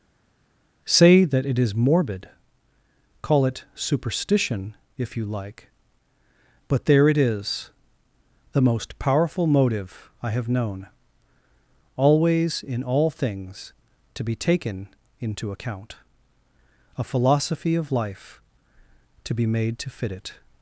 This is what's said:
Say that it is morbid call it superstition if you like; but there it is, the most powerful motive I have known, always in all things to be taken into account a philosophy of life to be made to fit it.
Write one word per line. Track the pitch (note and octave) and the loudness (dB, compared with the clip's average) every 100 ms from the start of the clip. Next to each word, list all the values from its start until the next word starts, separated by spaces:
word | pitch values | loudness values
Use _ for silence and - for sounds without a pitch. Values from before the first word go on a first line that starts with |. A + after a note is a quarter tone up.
| _ _ _ _ _ _ _ _ | _ _ _ _ _ _ _ _
Say | - - E3+ F#3 | -4 6 8 8
that | F3+ C3 | 6 0
it | C#3 B2 | 0 0
is | A#2+ | 0
morbid | G#2 B2 E3+ C3+ F#2+ - _ _ _ _ _ _ _ _ _ | 2 2 2 0 -8 -12 _ _ _ _ _ _ _ _ _
call | - D3+ | 0 2
it | C3 B2+ - | 2 -2 -18
superstition | - - - A2 - - G3+ - G#2 G2 - _ - | -12 -4 -2 -2 -8 0 0 0 -4 -6 -14 _ -10
if | A#2+ | -6
you | A#2+ | -6
like; | G#2 G#2+ G2 - - _ _ _ _ _ _ _ _ _ _ | -6 -6 -10 -16 -20 _ _ _ _ _ _ _ _ _ _
but | C3+ - | -2 4
there | C#3+ D3 | 6 6
it | D3+ | 4
is, | B2+ G#2 G2+ - - _ _ _ _ _ _ _ _ | 0 0 -6 -10 -12 _ _ _ _ _ _ _ _
the | C#3 | 2
most | B2+ A#2 - - | 2 0 -6 -6
powerful | - C#3 E3 - E3 | -2 0 0 -2 2
motive | C#3+ B2+ A2 F#2 - - _ | 4 2 0 -8 -16 -20 _
I | A#2 | -4
have | A#2 A#2 | -4 -2
known, | B2 A2+ F#2+ F#2 _ _ _ _ _ _ _ _ _ _ | -2 -2 -6 -14 _ _ _ _ _ _ _ _ _ _
always | - C#3 D#3 E3+ E3 E3 - - | 0 4 4 4 2 0 -4 -6
in | B2 | -6
all | B2+ C3+ D#3+ | -2 0 0
things | - B2 G2 F#2 F#2+ - _ _ _ _ | -2 -4 -4 -10 -14 -20 _ _ _ _
to | - | -10
be | A#2 | -6
taken | A2+ - F3 A#2 F#2+ G2 _ _ _ | -4 0 0 -2 -8 -12 _ _ _
into | A#2 G#2 G#2+ | -8 -6 -8
account | G2 B2 G2 G#2 - _ _ _ _ _ _ _ _ _ - | -8 -10 -12 -16 -20 _ _ _ _ _ _ _ _ _ -10
a | |
philosophy | A#2+ B2+ B2+ C#3+ - D#3+ E3 | -4 0 2 2 0 -4 -2
of | E3 D3 | -2 -2
life | B2+ G#2+ F#2+ - - _ _ _ _ _ _ _ _ | -4 -4 -10 -20 -20 _ _ _ _ _ _ _ _
to | - | -6
be | A2+ | -2
made | A2+ A2+ A2+ A2+ | 0 0 -2 -4
to | C3+ | -12
fit | - A2+ | -8 -8
it. | F#2+ - - _ _ | -8 -14 -20 _ _